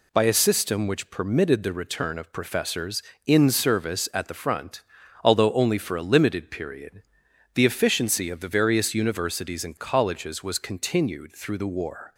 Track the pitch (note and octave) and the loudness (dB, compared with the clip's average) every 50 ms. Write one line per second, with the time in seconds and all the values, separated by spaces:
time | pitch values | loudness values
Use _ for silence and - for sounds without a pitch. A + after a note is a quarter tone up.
0 | _ _ _ A2 A2 A2+ G#2+ - - G3+ G3+ - - - G#2+ G2+ G#2+ G2 G2 - | _ _ _ 2 4 4 4 4 4 4 2 0 -2 -2 -2 -2 0 -2 -2 -4
1 | - _ - - F#2 G2 A2 D3+ G3 E3+ C3+ A2+ G2 G2+ F2 F2 F2 - - - | -8 _ -8 -6 -4 0 2 2 4 4 2 2 0 -6 -6 -6 -8 -8 -6 -6
2 | F2+ E2 E2 E2 D#2+ _ - - E2+ - - F2 D2+ - - F2 E2 F#2 G#2+ - | -4 -4 -4 -8 -10 _ -10 -10 -8 -4 -4 -4 -4 -4 -6 -6 -6 -6 -8 -10
3 | - - - _ _ - D3+ D#3 D3 C3+ A#2+ - - C#3 A2+ G2 D#2+ E2 F2+ F#2+ | -10 -12 -20 _ _ 4 6 6 6 6 4 2 2 2 0 0 -2 -4 -4 -4
4 | - - - F#2+ F2 - E2 - - C#3+ A2+ D2 C#2+ F2+ - - _ _ - - | -6 -4 -4 -6 -6 -6 -10 -6 -4 -4 -4 -4 -6 -14 -18 -20 _ _ -20 -20
5 | - - - - - A#2 A2+ A2 G#2+ A2 - B2+ B2+ A#2 G#2+ G2+ - - F#2 E2 | -20 -20 -20 2 4 6 6 8 6 4 6 4 4 4 2 0 -2 -4 -6 -4
6 | E2 F2+ A#2+ D#3 D#3+ A2+ F2 F2 D#2 _ - - E2 C#2+ C2+ C2+ C#2+ - - G2+ | 0 4 6 6 6 6 2 -2 -8 _ -12 -12 -10 -10 -12 -14 -16 -18 -18 -20
7 | _ _ _ _ _ _ _ _ _ _ _ B2 B2 B2 - - A3+ A#3 - - | _ _ _ _ _ _ _ _ _ _ _ 2 2 2 4 2 2 2 2 0
8 | B2+ G#2+ - - F#2+ E2+ F2 E2+ F#2 F#2 F#2+ G#2 G#2+ A2 A2+ A2+ G#2 - - A2 | 0 -2 -2 -2 -2 -6 -6 -8 -8 -2 0 2 2 4 2 2 0 0 -2 0
9 | A2 A2+ A2 F#2 F2 E2+ - - F#2 F2 F2 E2 - E2+ D#2 _ - - - C3 | 0 0 -2 -2 -4 -4 -4 -6 -8 -8 -8 -8 -8 -10 -10 _ -8 0 2 2
10 | A#2+ F#2+ F2 - - D#2+ D#2 - - F#2+ F2 - - - G2+ F#2 - - - F3+ | 2 2 -2 -6 -8 -10 -10 -8 -8 -6 -6 -6 -6 -8 -8 -8 -6 -2 -2 -2
11 | D#3+ A2 D#2+ C#2+ D2+ D#2 - - - - G#2 F#2 G2 G2 F2+ F#2 F2 D#2 - - | -2 -2 -4 -8 -14 -18 -18 -14 -8 -8 -6 -4 -4 -4 -4 -4 -6 -6 -8 -12
12 | - - _ | -18 -20 _